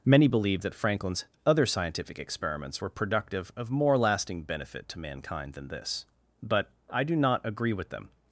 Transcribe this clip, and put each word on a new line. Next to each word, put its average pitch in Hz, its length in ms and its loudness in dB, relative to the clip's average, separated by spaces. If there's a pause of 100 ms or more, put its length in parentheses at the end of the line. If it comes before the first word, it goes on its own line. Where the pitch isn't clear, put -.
Many 139 240 8
believe 101 360 2
that 95 120 -4
Franklin's 98 520 -2 (200)
other 151 200 6
scientific 87 520 -4
experiments 73 640 -8
were 92 100 -6
productive 98 680 -4
of 120 160 -6
more 143 260 4
lasting 101 460 2
benefit 78 460 -8
to 87 100 -12
mankind 71 540 -8
than 71 160 -12
this, - 360 -10 (360)
but 107 280 0 (200)
I 127 140 0
do 165 120 0
not 135 280 2
agree 113 300 -2
with 92 160 -6
them. 50 200 -10 (220)